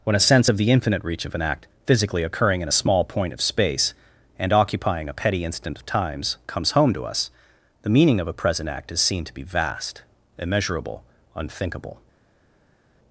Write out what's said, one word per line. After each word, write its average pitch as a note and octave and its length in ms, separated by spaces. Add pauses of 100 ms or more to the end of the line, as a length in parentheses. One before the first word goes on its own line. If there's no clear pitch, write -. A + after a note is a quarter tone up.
When G#2 120
a G2+ 40
sense B2+ 300
of A2+ 80
the G#2+ 160
infinite A2 320
reach E2+ 220
of - 100
an E2+ 60
act D2 260 (180)
physically G2+ 380
occurring F#2 380
in D#2 80
a - 120
small F#2 240
point F2+ 300
of - 80
space - 540 (420)
and F#2+ 140
occupying F#2+ 580
a C#2+ 40
petty F#2 340
instant E2 320
of - 80
times E2 500 (120)
comes - 240
home C#3+ 200
to C2+ 140
us, - 240 (520)
the G#2 80
meaning B2+ 300
of E2 80
a E2+ 60
present D#2+ 340
act C#2 240
is E2 80
seen F2+ 240
to - 100
be C2+ 80
vast, E2 600 (360)
immeasurable, E2+ 680 (300)
unthinkable. - 680 (1080)